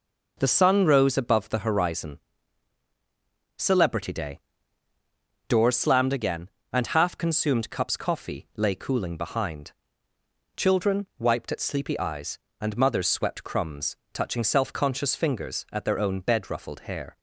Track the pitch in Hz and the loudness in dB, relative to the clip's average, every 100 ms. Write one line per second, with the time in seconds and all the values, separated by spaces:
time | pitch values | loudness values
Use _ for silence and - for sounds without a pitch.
0 | _ _ _ _ 135 - 185 202 175 139 | _ _ _ _ 0 4 4 6 6 6
1 | 135 135 123 113 - 107 107 104 87 82 | 6 2 2 2 2 -2 0 2 0 -2
2 | 80 71 _ _ _ _ _ _ _ _ | -8 -10 _ _ _ _ _ _ _ _
3 | _ _ _ _ _ - - 185 160 107 | _ _ _ _ _ -8 0 4 4 0
4 | - 82 73 71 _ _ _ _ _ _ | -4 -6 -6 -8 _ _ _ _ _ _
5 | _ _ _ _ _ 117 117 120 156 131 | _ _ _ _ _ 4 4 2 2 2
6 | 131 135 107 82 87 _ _ 127 120 160 | 2 0 -2 -4 -8 _ _ -4 0 2
7 | 175 - 170 160 147 123 - - - - | 0 0 -2 0 0 0 -2 -4 -4 -2
8 | - 165 - 69 - - 107 95 - 131 | -4 -4 -6 -10 -10 -2 0 0 -2 -2
9 | 90 85 82 117 98 76 73 _ _ _ | 0 -4 -4 -2 -4 -6 -14 _ _ _
10 | _ _ _ _ _ - 190 190 202 196 | _ _ _ _ _ -2 2 2 2 -2
11 | 196 _ 117 120 - - - 143 135 143 | -4 _ 2 2 -2 -6 -4 -4 -2 -4
12 | 85 76 73 - _ _ 107 104 135 110 | -4 -4 -8 -12 _ _ -4 2 2 2
13 | 90 - 104 - - 113 82 73 - - | 0 0 -2 -4 -4 -4 -4 -6 -8 -8
14 | _ - 110 117 113 143 135 - 139 131 | _ -6 -4 -2 2 2 0 0 -2 0
15 | 139 - 156 117 71 - - 107 110 95 | -4 0 -2 -2 -4 -8 -6 -4 -2 0
16 | 101 95 104 113 - 80 - 73 - 87 | 0 0 0 0 -2 -8 -8 -10 -8 -8
17 | 71 _ | -8 _